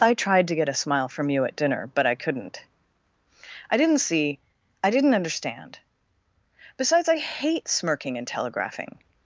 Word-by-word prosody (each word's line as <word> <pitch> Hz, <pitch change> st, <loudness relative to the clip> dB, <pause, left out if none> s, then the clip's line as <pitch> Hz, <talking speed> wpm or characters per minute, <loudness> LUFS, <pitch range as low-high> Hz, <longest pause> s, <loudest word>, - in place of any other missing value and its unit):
'I 230 Hz, +1 st, +6 dB
tried 190 Hz, -5 st, +3 dB
to 170 Hz, -, -2 dB
get 160 Hz, -2 st, 0 dB
a 140 Hz, -, -1 dB
smile 140 Hz, 0 st, 0 dB
from 145 Hz, +3 st, -4 dB
you 135 Hz, -2 st, +1 dB
at -, -, -6 dB
dinner 145 Hz, -5 st, -1 dB
but 140 Hz, -, +3 dB
I 120 Hz, -, +2 dB
couldn't.' 130 Hz, -, -7 dB, 1.0 s
'I -, -, +3 dB
didn't 310 Hz, -1 st, +4 dB
see 150 Hz, -, 0 dB, 0.4 s
I 190 Hz, -, +5 dB
didn't 270 Hz, +4 st, +4 dB
understand. 175 Hz, -7 st, -4 dB, 1.0 s
Besides, 330 Hz, +6 st, +3 dB
I 325 Hz, -1 st, +3 dB
hate 310 Hz, +1 st, -3 dB
smirking 150 Hz, -7 st, -1 dB
and 120 Hz, -, -7 dB
telegraphing. -, -, -6 dB
170 Hz, 160 wpm, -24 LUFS, -, 1.0 s, I